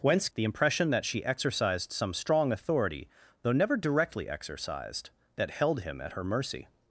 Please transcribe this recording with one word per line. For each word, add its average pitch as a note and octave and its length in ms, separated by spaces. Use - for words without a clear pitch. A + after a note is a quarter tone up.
Whence E3 320
the A2 120
impression D3+ 440
that A#2 140
she - 220
exercised A2 680
some F#2+ 220
strong D#3 400
authority, G2 560
though A#2+ 100
never G#3 240
directly D3+ 540
exercised, C#2+ 800
that F2+ 140
held D3 320
him D2 200
at C#2+ 120
her F#2 120
mercy? G2 440